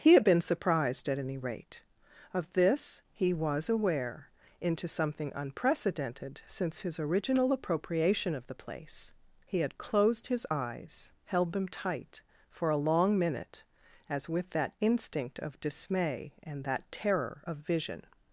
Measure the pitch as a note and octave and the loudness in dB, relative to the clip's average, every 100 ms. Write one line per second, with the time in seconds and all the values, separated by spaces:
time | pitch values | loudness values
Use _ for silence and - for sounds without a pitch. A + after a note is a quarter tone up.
0 | D#4 E4+ G#3 E3+ - E3+ - E3 C#3 C3+ | 10 8 8 4 4 -2 2 2 0 -2
1 | - C#3 C3+ C3+ B2 A2+ - - _ _ | -2 -2 -4 -6 -6 -8 -12 -20 _ _
2 | _ - - F#3 E3 F#3 F3+ C#4+ - - | _ -20 -6 -6 -2 4 6 4 -2 -8
3 | _ - F3+ E3+ D#3 C#3+ D#3+ A3+ G#3 D3+ | _ -2 0 2 0 0 0 0 2 0
4 | B2 G2 - _ - _ F3 E3 E3+ - | -2 -6 -18 _ -20 _ -2 -2 -4 -2
5 | D#3 - D3 - C#3 - B3+ D4+ G3+ D#3+ | -2 -2 -6 -6 -8 -2 0 0 -2 -2
6 | C3 B2 C3+ C#3 - - F3 - F3+ D#3+ | -6 -6 -12 -12 -14 -4 -4 -4 -8 -4
7 | D3+ F#3 A#3 C4 B3+ C4 - D#3+ - E3 | -2 -2 0 0 2 -2 -2 -4 -2 0
8 | E3 G#3 F3+ C#3+ - B2+ - C#2 D#3 - | 2 2 -2 -6 -8 -14 -12 -12 -12 -14
9 | - - - - - F#3 D3 - - G#3 | -14 -18 -20 -20 -4 -2 -2 -4 0 4
10 | G#3 A#3 - B3 - D3+ B2 A#2 - - | 4 2 -4 -4 -2 -4 -4 -8 -10 -12
11 | - _ - F3+ F3 G3 F#3 - F#3+ D3 | -14 _ -2 0 2 0 -4 -4 -4 -4
12 | - - _ _ _ - E3 D3+ D3+ E3 | -8 -18 _ _ _ -2 0 2 4 4
13 | F#3+ G#3 E3+ B2 - - - _ - - | 4 4 2 0 -6 -12 -14 _ -20 -20
14 | - C#3+ - E3 F3 E3 C#3 _ A3 A#3 | -6 -6 -2 -4 -2 -4 -4 _ 2 2
15 | - D3+ B2+ - D3+ - D3+ - - F#3 | 0 -4 -4 -6 -10 -6 -6 -4 -2 -2
16 | E3+ A#2+ C#3+ - - C#3+ C3+ C3 _ - | 0 -4 -8 -14 -10 -8 -4 -6 _ -4
17 | G3+ F#3 A#2+ - - D3 D3+ E3+ - E2+ | 0 0 0 -6 -8 -8 -2 -2 -2 -10
18 | - _ _ | -12 _ _